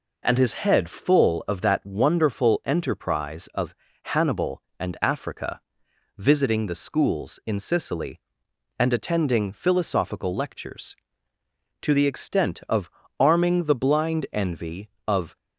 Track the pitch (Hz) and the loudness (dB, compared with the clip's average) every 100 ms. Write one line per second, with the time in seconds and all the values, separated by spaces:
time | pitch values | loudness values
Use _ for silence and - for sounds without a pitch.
0 | _ _ - 123 127 - 208 139 85 - | _ _ 0 2 2 0 2 2 2 -8
1 | - 180 104 82 - 95 104 98 101 98 | 2 4 6 2 -2 0 0 0 -2 0
2 | 135 170 151 - 120 107 - 160 170 104 | 2 4 0 2 2 2 0 -2 0 -4
3 | - 78 73 80 - - 85 _ _ _ | -2 -2 -4 -8 -6 -4 -6 _ _ _
4 | - 151 160 92 76 67 _ _ 92 85 | -4 0 0 0 -2 -6 _ _ -6 -2
5 | 117 147 - - - - _ _ _ _ | -2 -2 -8 -6 -8 -8 _ _ _ _
6 | _ - 101 147 131 110 104 85 - 151 | _ -2 2 2 2 0 -2 -4 -4 0
7 | 139 78 67 - - 101 - 170 - 85 | 0 0 -6 -10 -6 -4 -2 -2 -2 -4
8 | 73 - _ _ _ _ _ - 123 120 | -6 -10 _ _ _ _ _ -2 0 0
9 | - 170 147 117 101 101 175 180 170 113 | 0 0 2 0 0 -2 0 2 0 -2
10 | 87 104 92 98 143 - - - - - | -2 -4 -4 -4 -6 -8 -14 -10 -10 -12
11 | _ _ _ _ _ _ _ _ - 143 | _ _ _ _ _ _ _ _ 0 2
12 | 143 135 - 196 127 82 - 110 90 _ | 2 -2 -2 0 0 -4 -2 -2 -2 _
13 | _ _ 139 170 175 175 151 131 131 151 | _ _ 2 4 2 2 2 0 2 2
14 | 160 160 - 104 95 82 82 85 104 _ | 0 -2 -2 -2 -2 -2 -6 -8 -12 _
15 | - 98 82 - _ | -2 -2 -2 -14 _